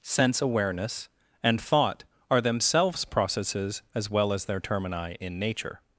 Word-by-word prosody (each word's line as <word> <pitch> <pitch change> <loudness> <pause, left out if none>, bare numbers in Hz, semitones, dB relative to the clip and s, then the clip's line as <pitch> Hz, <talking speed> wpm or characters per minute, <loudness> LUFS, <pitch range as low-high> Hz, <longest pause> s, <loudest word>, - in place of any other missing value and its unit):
Sense 130 -1 +3
awareness 100 -9 -1 0.3
and 115 -1 +4
thought 145 +5 +2 0.3
are 125 -2 +5
themselves 160 +10 +3
processes 100 +1 -2
as 105 -3 -3
well 105 -1 +2
as 95 -1 -2
their 100 -2 -3
termini 90 -3 -4
in 90 -1 -8
nature. 110 +3 -4
105 Hz, 140 wpm, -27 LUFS, 95-120 Hz, 0.3 s, are